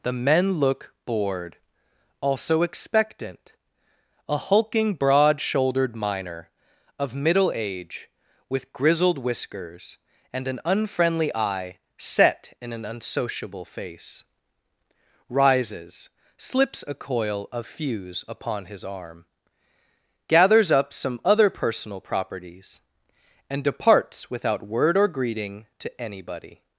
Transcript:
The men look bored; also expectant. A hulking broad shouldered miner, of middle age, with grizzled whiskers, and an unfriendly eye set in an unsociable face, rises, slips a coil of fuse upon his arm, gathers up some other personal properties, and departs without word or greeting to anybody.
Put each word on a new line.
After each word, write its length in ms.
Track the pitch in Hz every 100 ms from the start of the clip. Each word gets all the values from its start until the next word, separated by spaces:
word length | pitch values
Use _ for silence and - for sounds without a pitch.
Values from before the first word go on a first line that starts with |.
The 100 | 127
men 400 | 123 127 160 190
look 420 | 175 139 131 - _
bored; 520 | - 113 98 92 87 - _ _ _ _ _ _
also 420 | 139 135 - 160
expectant. 880 | 170 - - 220 220 - 104 90 - _ _ _ _ _ _ _ -
A 100 | 143
hulking 580 | - 208 220 226 220
broad 440 | 170 135 139 151 147
shouldered 560 | - 143 131 127 131
miner, 540 | 110 104 95 92 85 - _ _ _ _ -
of 160 | 139
middle 380 | 131 151 180 190
age, 560 | 117 104 92 85 - - _ _ _ _
with 240 | 131 -
grizzled 460 | - 147 165 180 151
whiskers, 800 | 123 120 - 98 85 90 - - _ _ _
and 140 | 127 131
an 120 | 127
unfriendly 680 | 170 202 214 - 170 165 156
eye 420 | 113 107 95 92 - _ -
set 600 | - - 175 - - -
in 120 | 120
an 100 | 117
unsociable 840 | 110 117 - 143 120 - 107 95
face, 580 | 90 - 95 85 - - - _ _ _ _ _ _ _ _ _ _
rises, 800 | 127 139 131 107 95 85 - - _ _
slips 480 | - - 254 269 - -
a 80 |
coil 520 | 139 - 123 107 104 101
of 160 | 120 117
fuse 580 | - 151 110 90 87 -
upon 380 | 113 120 107
his 180 | 92 98
arm, 420 | 98 95 85 82 82 _ _ _ _ _ _ _ _ _ -
gathers 440 | 160 190 220 170
up 220 | 143 139
some 260 | - 143 123
other 240 | 180 208 208
personal 500 | - 120 - 107 98
properties, 800 | - 101 95 92 87 90 - - _ _ _ _ _ _ _
and 160 | 139
departs 680 | 135 - - 170 - - -
without 340 | 120 120 104
word 300 | 104 113 151
or 140 | 180 202
greeting 580 | 143 123 107 101 101 113 _
to 240 | - -
anybody. 600 | 117 98 92 85 87 - _